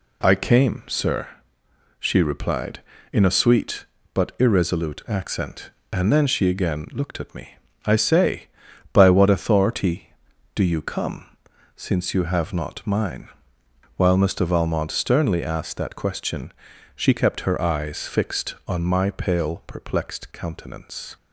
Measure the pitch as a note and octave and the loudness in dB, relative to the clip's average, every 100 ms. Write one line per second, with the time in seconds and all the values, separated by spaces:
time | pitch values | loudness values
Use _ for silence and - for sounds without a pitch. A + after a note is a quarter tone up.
0 | _ _ G2 G2+ - B2 C3+ - - - | _ _ 2 2 4 4 4 -2 -8 -4
1 | F2 B1 - - _ _ _ _ _ _ | -2 -2 -6 -18 _ _ _ _ _ _
2 | - G2 D#2 C#2+ - C#2 C2 - _ - | -2 0 0 -2 -4 -4 -6 -12 _ -20
3 | _ A#2 F#2+ - A#2+ A#2+ - - - _ | _ 2 2 4 4 4 2 -12 -14 _
4 | _ - F2+ - B2 F#2+ E2+ E2+ D#2+ D2 | _ -4 -4 0 4 4 2 0 -2 -8
5 | - G2+ - - D2 - - _ _ F#2+ | -6 -6 -4 -8 -8 -10 -20 _ _ -2
6 | F#2 D3 C#3+ - F#2 F#2 F2 D2+ D#2 - | 2 2 2 2 0 2 -2 -2 -6 -8
7 | - - - - - - _ _ - A2 | -8 -8 -12 -12 -16 -20 _ _ 0 0
8 | - E3 E3+ - - _ - - - - | 4 2 2 -2 -12 _ -20 -20 0 8
9 | F#2+ F#2 G2 F#2 - G2+ G2+ - F#2 F2 | 8 8 6 4 2 2 2 0 -2 -4
10 | _ _ _ _ _ - F#2 E2 - - | _ _ _ _ _ -2 0 0 -4 -6
11 | F3 G1+ - _ _ _ _ _ - F#2 | -6 -8 -16 _ _ _ _ _ -2 -2
12 | - F#2+ E2 F2+ E2 F2 D#2 - - G2+ | 0 -2 0 -2 -2 -4 -6 -6 -4 -2
13 | G2+ B1+ A1 _ _ _ _ _ _ - | -2 -6 -16 _ _ _ _ _ _ 2
14 | F2+ F#2 G2 - E2+ F2 E2 D#2+ D#2 - | 4 4 2 0 0 2 2 0 -2 -6
15 | - C3 C#3+ F2 C#2+ E2 - - C#2+ - | 0 0 2 -2 -2 -4 -6 -8 -8 -4
16 | G2 - - C#2+ C2+ _ - - - - | -6 -6 -8 -8 -10 _ -20 -20 -20 -2
17 | - B2 G#2+ - - F2 F2 D2+ D2+ D#2 | 0 2 0 0 -4 -2 -2 -2 -4 -8
18 | - - F#2+ - - - - F2+ E2+ F2+ | -4 -4 -2 -6 -8 -12 -6 -2 0 0
19 | G2 - - F2 D#2 F2 - - - E2+ | -2 -2 -2 0 -2 -6 -10 -14 -4 -4
20 | - - - - E2+ D#2+ - G#1+ - - | -4 -14 -16 -10 -10 -10 -14 -16 -14 -16
21 | - - _ | -16 -20 _